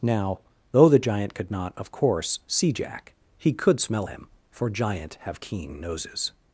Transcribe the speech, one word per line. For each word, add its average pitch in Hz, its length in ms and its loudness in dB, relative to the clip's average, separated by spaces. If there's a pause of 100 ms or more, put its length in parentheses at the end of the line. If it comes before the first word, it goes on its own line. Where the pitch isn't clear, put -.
Now 101 380 0 (320)
though 147 180 10
the 139 100 8
giant 104 340 -2
could - 180 -8
not, 92 260 -4
of - 140 -12
course, 98 560 -2
see - 240 -2
Jack, - 420 -10 (240)
he - 160 0
could - 260 2
smell 107 280 -4
him, - 240 -14 (200)
for 120 200 -4
giant 101 520 -4
have - 220 -10
keen 73 380 -10
noses. - 520 -8 (220)